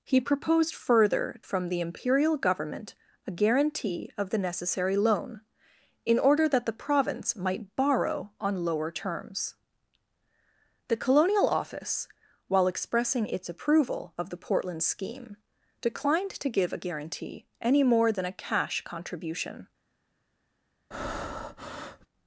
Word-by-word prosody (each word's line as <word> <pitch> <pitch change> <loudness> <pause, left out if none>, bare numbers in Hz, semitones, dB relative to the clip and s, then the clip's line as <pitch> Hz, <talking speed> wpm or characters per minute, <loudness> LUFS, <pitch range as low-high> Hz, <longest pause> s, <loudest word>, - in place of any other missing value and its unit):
He 260 -1 +4
proposed 320 +5 +2
further 225 -4 +3
from 180 -2 -3
the 175 0 -1
Imperial 265 - +2
government 185 - -2 0.3
a - - -5
guarantee 225 - +1
of 200 -2 -2
the 220 - +1
necessary 180 0 -1
loan, 220 +2 +1 0.6
in 230 0 +4
order 295 +4 +5
that 255 -4 +1
the 225 - 0
province 275 +2 0
might 190 +2 -4
borrow 265 -6 +1
on 200 -4 -1
lower 160 -1 -1
terms. 195 +4 -5 1.3
The 230 - +2
Colonial 305 - +4
Office, - - -2 0.4
while 190 -1 +4
expressing 235 +5 0
its 180 -3 -5
approval 275 - +1
of 175 +2 -4
the 175 - -7
Portland 175 -2 -1
scheme, 225 - -3 0.5
declined 300 +10 0
to 280 - -4
give 190 -6 +1
a - - -3
guarantee 160 -3 -7
any 270 +5 +4
more 230 -3 +5
than 185 -4 -3
a 180 - -4
cash - - -1
contribution. 170 -1 -7
215 Hz, 120 wpm, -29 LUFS, 180-265 Hz, 1.3 s, order